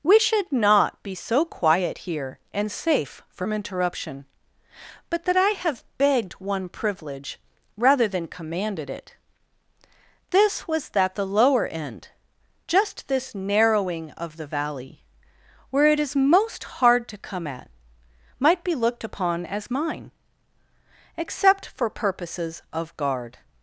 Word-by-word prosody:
'We 395 +8 +8
should 420 -6 +2
not 210 -5 +4
be 195 - -6
so 235 - +1
quiet 175 - +1
here, 150 -7 -6
and 205 +1 -2
safe 290 - -1
from 195 +4 -4
interruption 180 -9 -3 0.9
but 335 0 -2
that 360 - +2
I 375 +2 +5
have 345 - -2
begged 270 -8 +2
one 190 -1 -4
privilege 155 -10 -5 0.4
rather 245 +1 +5
than 185 -4 -4
commanded 170 -1 -5
it. - - -10 1.1
This 405 +2 +3
was 320 -2 -2
that 185 -2 +1
the 200 -1 -2
lower 240 +6 +4
end, 160 -2 -8 0.6
just 390 -1 +1
this 265 -3 -2
narrowing 195 -5 +2
of 165 -1 -9
the 155 -2 -8
valley, 145 -3 -5 0.7
where 280 +2 +4
it 300 0 +5
is 290 -2 -2
most 350 +12 +4
hard 240 -1 +3
to 210 - -10
come 185 -4 -7
at, 135 -4 -8 0.7
might 340 +6 +4
be 360 - 0
looked 240 -4 -1
upon 175 -5 -2
as 205 +6 -6
mine, 295 +6 -3 1.1
except 385 +4 +3
for 235 -3 -3
purposes 175 -5 -4
of 165 +1 -5
guard. 130 -4 -3
205 Hz, 135 wpm, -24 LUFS, 170-280 Hz, 1.1 s, We